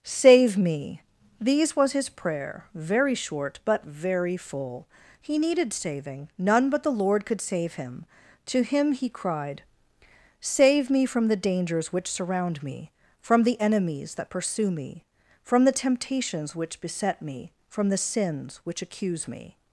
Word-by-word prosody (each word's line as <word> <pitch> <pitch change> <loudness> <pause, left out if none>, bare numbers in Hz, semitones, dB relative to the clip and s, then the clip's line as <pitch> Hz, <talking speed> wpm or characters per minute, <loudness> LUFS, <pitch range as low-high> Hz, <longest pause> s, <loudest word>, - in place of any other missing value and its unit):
'Save 250 -5 +8
me.' 165 -7 -1 0.4
These 285 +7 +2
was 275 -2 +4
his 275 -1 -1
prayer; 155 -6 -6
very 215 - +1
short, 145 - -5
but 215 0 +1
very 175 +4 -3
full. 135 -7 -9 0.3
He 300 0 -3
needed 330 - 0
saving, 140 -3 -7
none 230 +8 +4
but 295 0 +1
the 300 - 0
Lord 205 -3 +1
could 225 -5 -3
save 170 -3 -4
him, 125 +6 -11 0.4
to 255 -1 +2
him 285 +5 +1
he 255 -1 -4
cried,' 150 -9 -6 0.8
Save 280 -1 +5
me 270 -1 +4
from 240 -2 0
the 220 - +3
dangers 180 -5 -2
which 180 +1 -3
surround 180 -4 -3
me, 145 +3 -11 0.3
from 230 0 +4
the 235 -2 +1
enemies 205 -9 0
that - - -9
pursue 190 +3 -1
me, 160 +1 -8 0.4
from 245 +1 +4
the 270 - +6
temptations 255 - -2
which 165 +1 -7
beset 180 +2 -3
me, 140 +2 -11 0.2
from 210 -1 -1
the 195 - +1
sins 180 - -3
which 170 +2 -7
accuse 180 -3 -6
me. - - -14
190 Hz, 155 wpm, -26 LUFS, 165-250 Hz, 0.8 s, Save